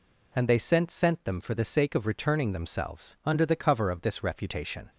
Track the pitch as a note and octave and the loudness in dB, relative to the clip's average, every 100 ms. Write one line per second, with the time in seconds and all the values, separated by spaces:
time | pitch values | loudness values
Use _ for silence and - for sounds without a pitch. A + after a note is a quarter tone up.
0 | _ _ _ - B2 A#2+ - E3+ E3+ - | _ _ _ -2 2 2 4 2 2 0
1 | E3+ E3 - F#2 - A2+ A2 - C#3+ C#3 | 0 0 -4 -6 -4 -2 0 2 2 0
2 | G#2+ G#2 - D3+ A#2 F2 E2 - D#2+ D2+ | -2 -2 0 0 0 -2 -2 -2 -4 -8
3 | - - - D#3 D#3+ D#3+ - B2+ G2+ F2 | -14 -6 -2 0 2 2 2 2 0 0
4 | A2 - F#2 - G2 - D2+ - G2+ | -2 -2 -4 -4 -6 -6 -6 -10 -12